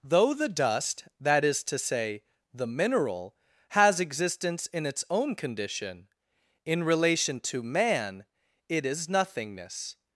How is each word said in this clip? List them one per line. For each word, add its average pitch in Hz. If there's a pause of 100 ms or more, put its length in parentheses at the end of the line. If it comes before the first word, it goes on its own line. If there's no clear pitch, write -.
Though 185
the 294
dust, 135 (120)
that 147
is 143
to 143
say 113 (300)
the 120
mineral, 120 (340)
has 208
existence 170
in 165
its 139
own 233
condition, 101 (580)
in 170
relation 165
to 127
man 120 (420)
it 160
is 151
nothingness. 110 (180)